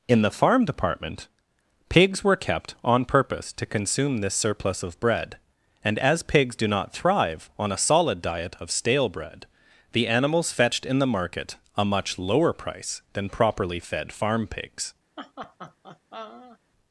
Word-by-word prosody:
In 120 Hz, -3 st, +5 dB
the 105 Hz, -, +3 dB
farm 255 Hz, -, +4 dB
department -, -, -4 dB, 0.6 s
pigs 185 Hz, +3 st, +6 dB
were 195 Hz, -2 st, +5 dB
kept 185 Hz, -, -4 dB
on 125 Hz, +1 st, +3 dB
purpose 135 Hz, 0 st, +1 dB
to 120 Hz, -, -6 dB
consume 120 Hz, +6 st, 0 dB
this 100 Hz, -2 st, -2 dB
surplus 100 Hz, -3 st, -1 dB
of 90 Hz, -2 st, -9 dB
bread, 115 Hz, -1 st, -1 dB, 0.5 s
and 105 Hz, 0 st, 0 dB
as 155 Hz, +5 st, +3 dB
pigs 135 Hz, -6 st, +3 dB
do 110 Hz, -, 0 dB
not 100 Hz, -2 st, -2 dB
thrive 80 Hz, -1 st, 0 dB
on 105 Hz, -1 st, -2 dB
a 95 Hz, -, -4 dB
solid 150 Hz, -, +3 dB
diet 85 Hz, +1 st, -5 dB
of -, -, -12 dB
stale -, -, +2 dB
bread -, -, -13 dB, 0.5 s
the 115 Hz, 0 st, +2 dB
animals 145 Hz, +8 st, +2 dB
fetched 120 Hz, -1 st, +2 dB
in 130 Hz, +1 st, +1 dB
the 135 Hz, -, +3 dB
market 90 Hz, -8 st, -4 dB, 0.2 s
a 105 Hz, -, +2 dB
much 100 Hz, -3 st, -1 dB
lower 90 Hz, 0 st, +2 dB
price -, -, -8 dB
than 100 Hz, -1 st, -5 dB
properly 100 Hz, -6 st, 0 dB
fed 85 Hz, -, -7 dB
farm 110 Hz, 0 st, -2 dB
pigs. -, -, -8 dB
115 Hz, 155 wpm, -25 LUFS, 100-135 Hz, 0.6 s, pigs